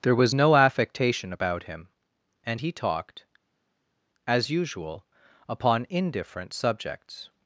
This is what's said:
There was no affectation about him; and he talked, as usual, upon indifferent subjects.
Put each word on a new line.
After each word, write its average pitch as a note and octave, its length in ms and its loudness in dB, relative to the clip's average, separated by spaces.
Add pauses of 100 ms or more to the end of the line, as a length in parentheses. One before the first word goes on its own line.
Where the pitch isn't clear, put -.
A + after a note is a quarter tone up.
There B2 120 4
was A#2+ 180 4
no D3 240 4
affectation B2+ 760 2
about F2 320 -4
him; E2+ 260 -14 (560)
and A#2 160 -6
he D#3+ 140 -4
talked, - 520 -6 (1000)
as B2 240 0
usual, F#2+ 540 -6 (420)
upon A#2 420 0
indifferent C3 640 -6
subjects. - 760 -6 (180)